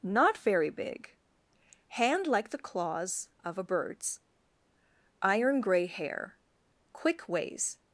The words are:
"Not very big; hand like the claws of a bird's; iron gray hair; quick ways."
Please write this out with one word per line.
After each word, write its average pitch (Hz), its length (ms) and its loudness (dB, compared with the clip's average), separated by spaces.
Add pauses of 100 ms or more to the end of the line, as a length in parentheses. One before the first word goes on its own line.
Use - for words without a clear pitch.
"Not 262 340 4
very 170 320 2
big; - 480 -8 (720)
hand 285 360 0
like 220 240 2
the - 80 -6
claws 175 720 -4 (140)
of 170 140 -6
a 190 60 -4
bird's; - 580 -4 (1000)
iron 233 380 4
gray 180 280 4
hair; - 500 -8 (540)
quick - 360 -2
ways." - 520 -4 (140)